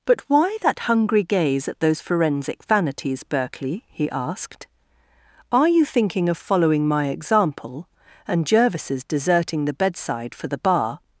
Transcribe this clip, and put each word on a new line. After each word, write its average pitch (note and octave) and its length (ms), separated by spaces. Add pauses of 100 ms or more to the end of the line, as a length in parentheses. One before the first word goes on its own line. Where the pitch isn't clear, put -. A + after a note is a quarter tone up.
"But A#3+ 220
why E4+ 340
that - 280
hungry A3 340
gaze D3+ 440
at - 120
those D#3 220
forensic D#3 640
vanities, C#3+ 600
Berkeley?" C3+ 640
he D3 220
asked. - 560 (840)
"Are C#4+ 180
you E4+ 160
thinking G3 420
of E3+ 120
following D#3 480
my D3 220
example D3+ 800 (400)
and E3+ 200
Jervis's F#3 560
deserting D#3+ 640
the C#3+ 120
bedside B2+ 560
for - 140
the C3+ 100
Bar?" C#3 440 (180)